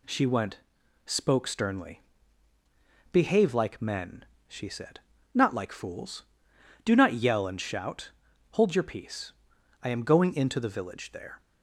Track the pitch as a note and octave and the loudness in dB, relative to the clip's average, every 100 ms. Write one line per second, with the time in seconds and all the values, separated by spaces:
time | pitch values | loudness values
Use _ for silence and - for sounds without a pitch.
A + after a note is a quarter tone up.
0 | - - C3 A#2+ G#2 - _ _ _ _ | -10 0 2 2 0 -6 _ _ _ _
1 | - - - C3 - - G2+ F#2+ D#2+ - | -8 -4 2 0 0 -4 -4 -4 -10 -18
2 | _ _ _ _ _ _ _ _ _ _ | _ _ _ _ _ _ _ _ _ _
3 | _ F3+ E3 G3 F#3 A#2+ A2 - A2 G2 | _ 2 4 4 4 4 -2 -2 -4 -4
4 | F2 - - _ _ - F#2+ - F#2 - | -6 -14 -20 _ _ -12 -12 -10 -14 -18
5 | _ _ _ B3+ C4 A2+ G2 - G2+ F2+ | _ _ _ 2 2 2 -8 -10 -10 -10
6 | - - _ _ _ _ - - - A#3 | -12 -14 _ _ _ _ -20 -6 4 6
7 | C4+ A#2+ A#2+ G#2+ F#2+ F#2 - G2+ F#2+ - | 6 4 2 2 -2 -6 -6 -6 -6 -10
8 | - _ _ _ _ - A3 F3 E3+ G#2 | -16 _ _ _ _ 2 2 2 -2 -10
9 | - - - _ _ _ _ _ B2+ A#2+ | -12 -14 -14 _ _ _ _ _ -6 -4
10 | A#2 D#3+ F3+ D3 C3 C#3 A#2 G2+ F2+ - | 4 6 6 2 0 0 -4 -6 -8 -12
11 | - - - - _ _ | -14 -14 -14 -18 _ _